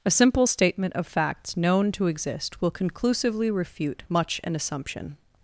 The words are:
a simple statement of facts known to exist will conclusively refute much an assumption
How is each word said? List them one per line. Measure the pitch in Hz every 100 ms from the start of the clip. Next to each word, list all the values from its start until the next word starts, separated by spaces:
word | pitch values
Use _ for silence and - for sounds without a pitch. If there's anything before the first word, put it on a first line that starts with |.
a | 202
simple | - 247 262
statement | 247 - 175 - 190
of | -
facts | 170 - 151 - - 175
known | 170 185 208
to | 196 185
exist | 156 - - - -
will | 175
conclusively | - 180 - 240 247 240 214 226
refute | 202 175 - 151 - -
much | 170 160 -
an | -
assumption | 160 - 143 - - 160 147 _ _